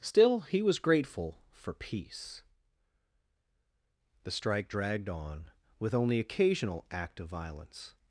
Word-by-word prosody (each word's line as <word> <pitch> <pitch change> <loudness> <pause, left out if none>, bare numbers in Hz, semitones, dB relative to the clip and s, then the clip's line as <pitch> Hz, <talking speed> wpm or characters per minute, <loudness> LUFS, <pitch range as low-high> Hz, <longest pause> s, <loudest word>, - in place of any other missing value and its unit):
Still, 235 +3 +7
he 195 -1 -1
was 195 -5 +4
grateful 135 - +1
for - - -10
peace. - - -9 1.8
The - - -9
strike 105 -2 -1
dragged 100 0 -3
on, 80 -2 -9 0.3
with 110 +3 -3
only 120 -1 +3
occasional 115 - +1
act 90 0 -7
of 85 -3 -10
violence. 80 -3 -11
105 Hz, 120 wpm, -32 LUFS, -, 1.8 s, Still